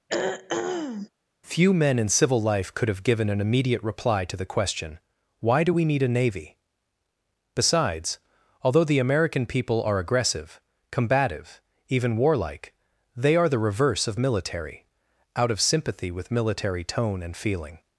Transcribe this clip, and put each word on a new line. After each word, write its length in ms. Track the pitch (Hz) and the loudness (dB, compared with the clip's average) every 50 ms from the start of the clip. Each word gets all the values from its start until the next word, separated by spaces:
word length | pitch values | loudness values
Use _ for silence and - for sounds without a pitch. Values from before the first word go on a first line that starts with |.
| _ _ 226 117 - - 403 - - - - 339 349 370 370 339 311 269 226 208 202 - _ _ _ _ _ _ _ | _ _ -4 -2 -2 -2 -4 -6 -8 -6 -4 -4 -2 -2 -4 -4 -4 -6 -6 -8 -10 -12 _ _ _ _ _ _ _
Few 300 | - - 160 175 190 190 | -6 2 4 4 4 4
men 240 | 170 151 143 131 120 | 4 2 2 2 2
in 100 | 110 104 | 0 0
civil 320 | - - 156 127 131 117 | 2 2 4 4 4 2
life 320 | 107 110 104 101 92 - | 2 2 2 0 -2 -4
could 160 | _ - 123 110 | _ -2 -2 -2
have 140 | 98 95 | -2 0
given 260 | 95 123 117 110 110 104 | 0 0 2 2 2 0
an 100 | 101 101 | 0 0
immediate 440 | 101 107 117 131 127 127 120 - | 0 2 2 2 2 0 -2 -2
reply 420 | - 110 101 - - 123 107 98 92 | -2 -6 -8 -2 -2 0 0 0 -2
to 120 | - - | -4 -6
the 100 | 92 95 | -8 -8
question, 520 | - - 117 101 92 - - 85 80 78 - _ _ _ _ _ _ _ _ | -2 -2 -2 0 0 -4 -6 -10 -12 -14 -16 _ _ _ _ _ _ _ _
Why 240 | - 110 123 147 170 | 0 2 2 4 4
do 80 | 180 | 2
we 120 | 175 170 165 | 2 2 2
need 200 | 156 147 135 135 | 2 2 2 2
a 40 | |
navy? 480 | 123 120 123 127 120 101 90 80 - _ _ _ _ _ _ _ _ _ _ _ _ _ _ _ _ _ _ _ _ _ | 2 2 2 2 0 -2 -4 -12 -14 _ _ _ _ _ _ _ _ _ _ _ _ _ _ _ _ _ _ _ _ _
Besides, 640 | - 113 - - 170 151 104 82 82 80 - - _ _ _ _ _ _ _ _ _ | 0 0 2 2 2 2 0 -2 -4 -6 -8 -10 _ _ _ _ _ _ _ _ _
although 220 | - 131 127 160 170 | -2 2 4 4 4
the 160 | 147 151 135 | 4 2 2
American 460 | 123 127 139 151 165 156 - 143 123 | 2 2 2 2 2 0 0 -2 -2
people 360 | - - 127 120 - 117 113 113 | 0 -2 -4 0 0 -2 0 0
are 160 | 107 101 95 | 0 0 0
aggressive, 600 | 87 85 120 127 117 - - 90 78 - - - _ _ _ _ _ _ | 0 0 0 0 0 0 -4 -4 -10 -12 -20 -20 _ _ _ _ _ _
combative, 680 | - 135 120 107 131 135 139 123 78 73 76 - - - _ _ _ _ _ | -2 -2 0 2 2 2 2 0 -4 -8 -12 -18 -20 -20 _ _ _ _ _
even 300 | _ 139 127 117 120 113 | _ -2 0 0 0 0
warlike, 560 | 110 127 156 160 120 87 78 73 - - - _ _ _ _ _ _ _ _ _ | 2 2 2 2 0 -2 -4 -8 -12 -18 -20 _ _ _ _ _ _ _ _ _
they 220 | 120 123 147 160 | 0 2 2 4
are 100 | 170 175 | 4 4
the 180 | 160 139 113 110 | 2 2 2 2
reverse 400 | 110 101 104 143 143 107 - - | 0 2 2 2 2 2 0 -2
of 140 | 123 101 104 | -4 -2 -2
military; 680 | 127 135 117 95 - - - 85 78 76 - - _ _ _ _ _ _ _ _ _ _ _ | -2 0 0 -2 -4 -4 -8 -8 -8 -10 -12 -16 _ _ _ _ _ _ _ _ _ _ _
out 120 | - 123 117 | 0 0 0
of 120 | 110 95 | 0 0
sympathy 500 | - - - 160 - - 107 - - 90 | 0 0 0 0 -2 -4 -6 -6 -8 -6
with 180 | 87 90 87 - | -6 -8 -6 -2
military 540 | 117 120 113 110 101 - - 101 92 90 85 | -2 0 0 0 -2 -2 -2 -4 -4 -4 -6
tone 400 | - - - 120 107 98 92 87 | -4 -4 -2 -2 -2 -2 -4 -6
and 140 | 85 87 | -10 -10
feeling. 420 | - - 113 98 87 78 71 76 - _ _ _ | -4 -4 -2 -2 -2 -6 -10 -14 -20 _ _ _